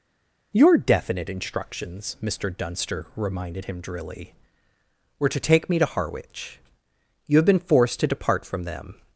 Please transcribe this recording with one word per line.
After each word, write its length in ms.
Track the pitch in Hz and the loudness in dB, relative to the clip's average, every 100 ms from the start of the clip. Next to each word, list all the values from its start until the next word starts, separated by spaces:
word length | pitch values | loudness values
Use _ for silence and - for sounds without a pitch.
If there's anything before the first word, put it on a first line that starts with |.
| _ _ _ _ _ | _ _ _ _ _
"Your 220 | 208 320 294 | 6 8 8
definite 540 | 131 95 - 95 85 | 4 2 2 -4 -4
instructions," 840 | 95 - - 92 - 87 92 - - | -8 -6 -6 -8 -10 -10 -10 -12 -6
Mister 300 | 107 - 101 | -6 -4 -6
Dunster 560 | 92 87 87 - 87 - - | -4 -8 -6 -6 -6 -8 -6
reminded 480 | 101 92 90 90 | -4 -4 -6 -8
him 160 | 92 90 | -8 -10
drily, 540 | 87 87 82 82 87 _ _ _ _ _ _ _ _ _ | -8 -8 -10 -12 -16 _ _ _ _ _ _ _ _ _
"were 120 | 143 | -2
to 100 | - | -2
take 300 | - 160 - | 2 2 2
me 100 | 170 | 0
to 60 | 160 | 0
Harwich. 760 | - 80 - - - - - _ _ _ _ _ _ - | -2 -6 -8 -12 -16 -16 -18 _ _ _ _ _ _ 2
You 120 | 147 | 4
have 80 | 170 | 6
been 120 | 190 | 2
forced 440 | - 143 120 - | 4 4 4 0
to 60 | 143 | -2
depart 360 | - - 95 | 0 0 -2
from 220 | - 92 85 | -2 -8 -6
them. 300 | 82 78 - _ | -10 -12 -18 _